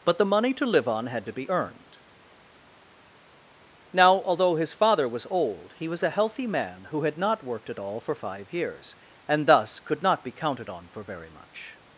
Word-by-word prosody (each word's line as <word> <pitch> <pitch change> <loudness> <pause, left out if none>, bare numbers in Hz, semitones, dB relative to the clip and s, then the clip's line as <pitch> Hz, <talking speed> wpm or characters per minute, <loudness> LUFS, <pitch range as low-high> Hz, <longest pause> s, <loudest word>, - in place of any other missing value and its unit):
But 175 0 +3
the 210 - +4
money 210 +6 +3
to 290 - -1
live 235 - +3
on 110 +2 -2
had 115 -5 -7
to - - -9
be 130 0 -7
earned. - - -4 1.9
Now, 185 +1 +7
although 180 -2 +2
his 160 -1 -1
father 215 - +4
was 120 -1 -4
old, 180 -2 -2
he 160 -1 -7
was 175 +2 -3
a 175 - +2
healthy 220 - -1
man 95 - -4
who 150 -1 -3
had 155 0 -1
not 205 0 0
worked 120 -3 -8
at - - -9
all 100 +3 -7
for 145 +7 -5
five 100 - -11
years 175 - -5 0.3
and 150 0 +1
thus - - +6
could 150 +1 -5
not 185 -8 +2
be 125 - -7
counted 130 -6 -5
on 85 -3 -12
for 100 +5 -14
very 80 -5 -13
much. 80 - -16
155 Hz, 200 wpm, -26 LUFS, 115-185 Hz, 1.9 s, Now